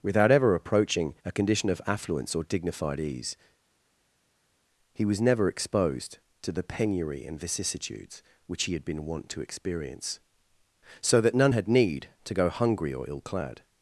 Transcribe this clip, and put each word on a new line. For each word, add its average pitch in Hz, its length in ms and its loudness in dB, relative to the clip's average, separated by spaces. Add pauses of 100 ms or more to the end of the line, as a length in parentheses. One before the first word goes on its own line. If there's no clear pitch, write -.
Without 104 280 6
ever 127 240 6
approaching 87 580 0 (100)
a 90 80 -8
condition 104 380 2
of 90 160 -2
affluence 90 500 -4
or 82 80 -2
dignified 82 560 -4
ease, 69 380 -6 (1600)
he 110 140 0
was 101 160 0
never 117 260 4
exposed 82 720 -2 (240)
to - 100 -6
the 87 120 -6
penury 87 600 -4
and 76 160 -12
vicissitudes - 800 -8 (240)
which - 180 -6
he 90 100 -4
had 76 100 -6
been 78 220 -6
wont 80 240 -8
to 78 120 -8
experience; - 760 -8 (800)
so - 220 4
that 113 120 4
none 131 200 6
had 104 160 0
need 107 420 4 (140)
to - 100 -8
go 90 160 4
hungry 98 420 0
or 64 140 -6
ill 69 160 -8
clad. 71 420 -8 (180)